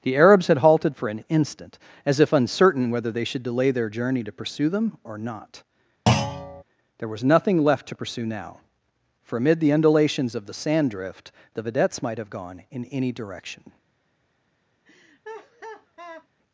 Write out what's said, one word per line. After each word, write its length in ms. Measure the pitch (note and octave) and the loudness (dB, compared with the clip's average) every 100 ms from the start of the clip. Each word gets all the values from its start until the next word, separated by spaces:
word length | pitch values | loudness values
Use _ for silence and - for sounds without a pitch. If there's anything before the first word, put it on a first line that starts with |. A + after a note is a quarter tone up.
The 120 | C3 | -2
Arabs 320 | C3 F3 G3+ F3 | 6 8 8 6
had 120 | D3 | 4
halted 360 | D#3 D#3 D#3+ | 6 4 0
for 140 | - A#2 | -4 -6
an 140 | G#2+ - | -6 0
instant, 480 | D#3 C#3+ - E2 _ - - | 0 0 -4 -20 _ -20 -8
as 140 | - C3+ | -4 2
if 140 | C#3+ | 4
uncertain 560 | D3+ A#2+ - F#3+ C#3 B2 | 4 0 4 4 4 -2
whether 220 | A#2 A2+ | -2 -4
they 120 | A2 | -4
should 200 | A#2 C#3 | -6 -6
delay 280 | B2 A#2+ C3+ | -6 0 0
their 180 | B2 A2+ | 0 -4
journey 340 | G#2+ B2 C3 | -4 -4 -4
to 80 | G#2 | -6
pursue 380 | - A2 - D3+ | -12 -14 -4 -2
them 280 | G3 A3+ D3+ | -2 -4 -8
or 140 | A#2 G#2+ | -16 -10
not. 460 | A2+ G#2+ - - _ _ _ _ - - - - - - _ _ _ _ | -10 -12 -16 -20 _ _ _ _ 2 2 0 -8 -14 -18 _ _ _ _
There 100 | A2+ | -10
was 140 | G#2+ | -2
nothing 400 | C3 E3 - F3 | 4 4 4 2
left 240 | D3+ C3+ - | 2 0 -4
to 60 | |
pursue 320 | - A#2+ - | -12 -10 -8
now, 340 | A2+ G#2+ E2+ - _ _ _ _ _ _ | -8 -8 -12 -18 _ _ _ _ _ _
for 140 | _ A#2 | _ -2
amid 240 | C#3 E3 | 2 4
the 120 | D3+ | 4
undulations 600 | D3+ D#3 D#3 D3+ - B2+ | 4 6 6 2 0 -4
of 100 | A2+ | -4
the 80 | G2+ | -10
sand 380 | - D#3 D#3 C#3+ | -10 -2 0 0
drift 400 | G2 F#2+ - - _ _ | -4 -10 -12 -20 _ _
the 60 | - | -8
vedettes 420 | A2 A#2+ F#3 - | -4 -2 -2 -2
might 140 | B2 A2+ | -8 -8
have 120 | G#2 | -10
gone 340 | G#2 F2+ F#2 _ | -14 -14 -18 _
in 160 | B2 | -14
any 260 | A#2+ C#3 B2+ | -10 -6 -6
direction. 600 | A#2+ G#2 F2 - - - _ _ _ _ _ _ _ _ _ _ _ _ _ _ _ G#4+ A4 _ _ A4+ G#4+ _ - E4+ D#4+ _ _ _ | -6 -14 -14 -16 -18 -20 _ _ _ _ _ _ _ _ _ _ _ _ _ _ _ -18 -18 _ _ -20 -20 _ -20 -20 -20 _ _ _